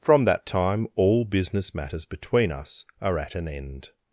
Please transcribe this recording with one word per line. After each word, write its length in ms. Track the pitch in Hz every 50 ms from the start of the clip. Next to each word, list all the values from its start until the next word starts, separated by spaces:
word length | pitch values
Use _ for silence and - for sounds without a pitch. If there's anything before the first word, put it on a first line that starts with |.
From 240 | _ - 151 143 127
that 220 | 104 90 - _
time 400 | - - 95 90 95 101 110 113 - _
all 300 | - 95 95 110 117 117
business 500 | 104 98 95 90 - - 101 92 - -
matters 300 | 80 71 69 - 82 -
between 460 | _ - - - - - 120 117 87
us 340 | 73 67 73 - - - - _ _ _
are 200 | - 98 90 78
at 180 | 73 - -
an 140 | 92 82 80
end." 400 | 73 69 67 67 67 67 - - _ _ _ _